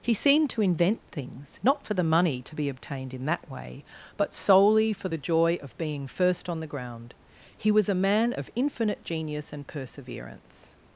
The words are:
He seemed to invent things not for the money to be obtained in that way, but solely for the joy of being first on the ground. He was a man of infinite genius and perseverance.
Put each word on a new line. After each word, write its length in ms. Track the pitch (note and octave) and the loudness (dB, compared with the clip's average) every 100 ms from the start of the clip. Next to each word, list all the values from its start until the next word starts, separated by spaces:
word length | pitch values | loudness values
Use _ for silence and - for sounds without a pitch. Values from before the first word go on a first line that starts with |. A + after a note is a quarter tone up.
He 120 | - | 0
seemed 360 | A3 C#4 D4 D4+ | 2 4 4 2
to 100 | - | 2
invent 420 | G3 D#3+ E3+ A3+ - | 2 4 2 2 -6
things 480 | D#3+ B2+ C#3+ C#3+ - | -8 -8 -10 -14 0
not 240 | G#3+ D4 | 0 0
for 80 | - | -2
the 100 | F#3+ | 0
money 380 | E3 D#3+ F3 B2+ | 4 4 4 0
to 120 | - | -6
be 160 | D3+ D3 | -4 -4
obtained 440 | C3 - C3+ C3 | -4 -8 -6 -6
in 120 | B2+ | -4
that 240 | C3+ E3+ - | -4 -4 -6
way, 340 | C3 B2+ B2+ - - - - | -10 -10 -12 -16 -20 -20 -2
but 160 | - | -2
solely 600 | - - F#3+ G3+ A3 A3 | 0 6 6 8 4 2
for 160 | G#3 F3+ | -2 -4
the 100 | D#3+ | -4
joy 400 | D#3 E3 E3 E3+ | 0 2 2 0
of 160 | C3 - | -6 -6
being 300 | D#3+ C#3+ C#3 | -4 -4 -8
first 400 | - F3+ F3 - | 0 2 2 -4
on 120 | E3 | -6
the 80 | D#3 | -6
ground. 480 | C#3 B2 A#2 A#2+ - - - - - | -6 -8 -10 -14 -18 -20 -20 -20 -2
He 140 | G#3+ | 2
was 180 | G#3 G#3 | 4 4
a 60 | |
man 380 | F#3 G3 G#3 A#3+ | 2 2 2 0
of 160 | F#3 C3+ | -2 -6
infinite 480 | - C#4+ - A3 G3 | -2 -2 0 -2 -2
genius 480 | - D#3+ D#3 D3+ - | -6 -4 -4 -6 -6
and 160 | C#3+ C#3 | -10 -8
perseverance. 1080 | D3 C3 - B2+ A2+ A2+ A#2 - - - - _ | -8 -6 -10 -10 -10 -10 -14 -18 -20 -20 -20 _